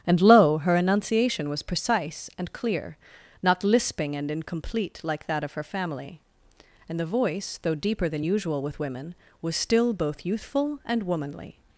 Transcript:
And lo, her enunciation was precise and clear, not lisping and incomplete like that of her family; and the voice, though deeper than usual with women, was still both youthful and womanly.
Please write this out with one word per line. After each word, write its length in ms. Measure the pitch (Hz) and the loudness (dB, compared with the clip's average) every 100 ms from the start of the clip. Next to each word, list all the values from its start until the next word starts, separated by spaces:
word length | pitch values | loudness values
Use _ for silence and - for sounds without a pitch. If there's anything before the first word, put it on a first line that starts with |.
And 160 | - 170 | 2 6
lo, 360 | 196 233 156 156 | 10 10 8 4
her 180 | 160 | 2
enunciation 720 | 175 180 202 - 220 247 - 147 | 2 4 0 0 0 0 -2 -4
was 160 | 147 | -6
precise 680 | - 180 - 220 156 - - - | -6 -4 0 -2 -2 -12 -14 -8
and 140 | 175 | -8
clear, 460 | - 233 180 - 156 - - - - | -4 -2 -2 -4 -16 -20 -20 -20 -2
not 220 | 185 180 | 0 2
lisping 520 | 202 233 - - 147 | 4 4 2 -4 -4
and 140 | 143 147 | -4 -4
incomplete 720 | 156 - 170 - 226 190 - | -4 -4 -6 -4 -4 -4 -6
like 240 | 156 151 - | -6 -6 -4
that 160 | 156 | -4
of 100 | 143 | -4
her 100 | - | -8
family; 580 | 151 196 175 135 139 165 _ _ _ _ - _ - | -8 -6 -6 -6 -10 -16 _ _ _ _ -20 _ -8
and 100 | 165 | -6
the 60 | |
voice, 540 | 165 226 220 175 - - | -2 0 0 -2 -8 -4
though 140 | 170 | -2
deeper 340 | 156 202 220 170 | -2 -2 -2 -2
than 160 | 151 | -2
usual 400 | 160 208 175 143 | -2 -2 -2 -4
with 160 | 143 - | -4 -6
women, 360 | 143 127 156 - _ _ | -6 -6 -12 -16 _ _
was 140 | 165 | -6
still 380 | 165 - 226 240 | -4 2 2 2
both 320 | 202 151 147 | 0 -2 -2
youthful 540 | 175 214 - 277 294 294 | -4 -4 -2 -2 -2 -4
and 180 | - 233 | -4 -4
womanly. 560 | 185 170 143 - - - _ | 0 -2 -4 -10 -14 -18 _